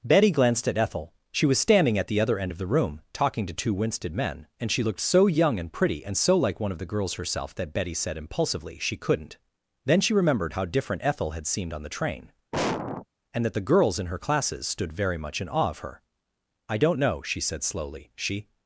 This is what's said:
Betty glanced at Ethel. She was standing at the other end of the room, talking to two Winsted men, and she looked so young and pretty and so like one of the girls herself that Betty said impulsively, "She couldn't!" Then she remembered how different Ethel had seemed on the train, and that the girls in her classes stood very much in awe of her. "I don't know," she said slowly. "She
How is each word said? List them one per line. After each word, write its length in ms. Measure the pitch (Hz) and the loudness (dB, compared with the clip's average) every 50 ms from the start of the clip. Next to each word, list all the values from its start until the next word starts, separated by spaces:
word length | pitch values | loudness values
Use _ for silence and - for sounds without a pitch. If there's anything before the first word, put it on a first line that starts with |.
| - | 4
Betty 280 | 113 156 190 208 208 | 6 6 8 8 6
glanced 360 | 160 151 127 120 120 - - | 6 6 4 4 4 2 0
at 120 | 123 87 104 | 0 2 2
Ethel. 340 | 110 - - 80 78 - _ _ _ _ | 0 0 0 -8 -8 -8 _ _ _ _
She 140 | - - 160 | -2 2 2
was 140 | 139 135 - | 4 4 2
standing 400 | - - 214 196 160 123 107 98 | 6 6 6 6 6 4 4 2
at 80 | 92 | 0
the 120 | - 104 101 | 2 2 2
other 200 | 110 113 113 98 | 2 2 2 0
end 120 | 98 90 | 0 -4
of 60 | 85 | -4
the 100 | 85 95 | -4 -2
room, 340 | 90 113 160 131 82 73 76 - _ - | 0 2 2 2 0 -4 -8 -14 _ -2
talking 320 | - 139 139 - 120 101 | 0 0 0 0 -2 -4
to 80 | 85 80 | -4 -4
two 200 | - - 117 101 | -4 -2 0 0
Winsted 420 | 92 110 113 - - - 90 78 | 0 0 -2 -2 -4 -6 -4 -2
men, 320 | - 135 92 69 71 76 _ _ _ | -2 -2 -2 -4 -8 -14 _ _ _
and 120 | 120 110 | -4 -2
she 100 | - - | 0 0
looked 220 | 113 110 101 - | 0 0 -2 -2
so 260 | - - - 180 196 | -2 4 6 6 6
young 320 | 208 160 147 170 151 123 90 | 6 4 4 2 2 2 -2
and 140 | 87 85 - | -4 -6 -2
pretty 320 | - 180 160 90 73 - | 0 0 0 0 -4 -6
and 100 | 101 101 | -6 -4
so 220 | - - - 185 | 0 2 4 4
like 200 | 185 135 101 90 | 4 4 0 0
one 140 | - 107 101 | -2 -4 -4
of 60 | 92 | -4
the 80 | 80 95 | -6 -6
girls 300 | 85 104 104 98 87 - | -4 -2 -2 -2 -2 -4
herself 380 | - 87 - - - 69 71 - | -6 -6 -6 -6 -6 -6 -8 -6
that 180 | - 92 78 - | -8 -8 -4 -2
Betty 200 | 107 92 87 80 | -4 -4 -2 -4
said 220 | - - 90 80 | -4 -4 -4 -6
impulsively, 640 | 78 73 - - - 165 - - 85 76 82 - 78 | -6 -10 -8 -2 -2 -2 -2 -2 -6 -6 -10 -10 -6
"She 160 | - - 104 | -6 -6 -6
couldn't!" 440 | - - - 147 78 78 - - _ _ _ _ _ _ _ _ _ _ | -4 0 0 0 0 -2 -16 -18 _ _ _ _ _ _ _ _ _ _
Then 160 | 127 156 196 | 2 2 4
she 140 | 196 - 220 | 4 2 2
remembered 400 | 202 180 160 135 104 85 78 | 4 4 4 4 2 0 -2
how 140 | - 101 95 | -2 -2 -4
different 380 | 87 85 135 - - 98 - - | 0 -2 -2 -2 -2 -6 -2 -2
Ethel 280 | 139 147 - 90 78 | -2 -2 0 -4 -4
had 160 | 78 82 78 | -4 -6 -6
seemed 260 | - - 110 92 82 | -6 -4 -4 -4 -6
on 100 | 82 76 | -6 -8
the 60 | 76 73 | -8 -10
train, 460 | - - 160 147 78 - - - _ _ _ _ - - - - - - - - - - - _ _ _ _ _ | -6 -4 -4 -4 -4 -6 -12 -20 _ _ _ _ -4 -2 -2 -2 -2 -4 -6 -8 -10 -12 -14 _ _ _ _ _
and 120 | - 123 117 | -4 -2 -2
that 80 | 110 | 0
the 80 | - 110 | -2 -2
girls 400 | 95 104 156 196 165 110 90 110 | 2 4 4 6 6 4 2 -2
in 60 | 95 | -4
her 120 | 87 90 87 | -4 -6 -6
classes 480 | - - 151 147 131 - - 65 65 | -2 0 0 0 0 -4 -6 -6 -8
stood 240 | - - - 98 80 | -8 -4 -4 -4 -4
very 260 | 78 92 101 92 87 | -2 -2 -2 -2 -2
much 240 | 80 78 73 - - | -2 -6 -6 -6 -6
in 80 | 98 80 | -6 -4
awe 200 | - 156 143 90 | -2 0 0 0
of 180 | 71 - - | -2 -6 -12
her. 160 | 69 62 - _ _ _ _ _ _ _ _ _ _ _ _ _ - | -12 -14 -16 _ _ _ _ _ _ _ _ _ _ _ _ _ -4
"I 100 | 110 107 | 0 2
don't 200 | 143 160 175 131 | 2 2 4 2
know," 240 | 143 123 95 69 | 2 0 0 -2
she 160 | - - - 90 | -6 -8 -6 -4
said 240 | - - 82 76 | -4 -6 -6 -4
slowly. 480 | - - - 90 78 71 71 71 73 _ _ | -6 -6 -4 -6 -6 -6 -8 -12 -16 _ _
"She 320 | - - - 101 104 104 _ _ _ _ | -8 -6 -4 -4 -6 -8 _ _ _ _